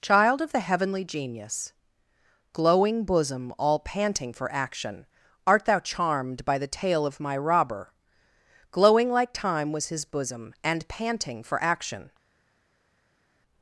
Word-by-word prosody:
Child 215 +8 +6
of 325 -1 -3
the 265 -5 +1
heavenly 190 0 -1
genius! 120 - -7 0.8
Glowing 195 +7 +4
bosom 135 -9 -1
all 150 +2 +3
panting 195 - -3
for - - -6
action! - - -5 0.4
Art 195 +2 +6
thou 215 -4 +4
charmed 145 -8 -2
by 140 -1 +1
the 140 - -4
tale 155 +2 -1
of 140 -1 -5
my 140 -2 -4
robber? 160 +5 +1 0.8
Glowing 220 +6 +6
like 245 0 +2
time 155 -10 -2
was 155 -1 -3
his 160 -3 -4
bosom, 125 -7 -7
and 160 +1 -1
panting 220 - -5
for 115 - -3
action! 170 0 -2
165 Hz, 130 wpm, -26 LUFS, 140-200 Hz, 0.8 s, Child